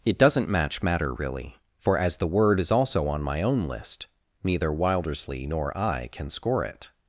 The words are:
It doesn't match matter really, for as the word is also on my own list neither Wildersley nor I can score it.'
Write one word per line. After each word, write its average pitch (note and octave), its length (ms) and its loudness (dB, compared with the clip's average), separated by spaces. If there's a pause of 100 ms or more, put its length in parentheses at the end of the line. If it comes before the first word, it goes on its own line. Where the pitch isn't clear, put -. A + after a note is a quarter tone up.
It A2 140 0
doesn't C3+ 320 4
match E2 320 0
matter E2 320 0
really, C2 460 -6 (200)
for F#2+ 200 2
as F2+ 200 0
the F2 100 0
word G#2 300 4
is F2+ 140 0
also A2 360 2
on D2 140 -2
my D2 200 -2
own A2 260 0
list - 380 -6 (360)
neither E2+ 280 0
Wildersley D#2 760 -2
nor D2+ 300 -4
I D#2+ 380 -4
can D2+ 160 -8
score A2+ 340 -2
it.' - 260 -10 (180)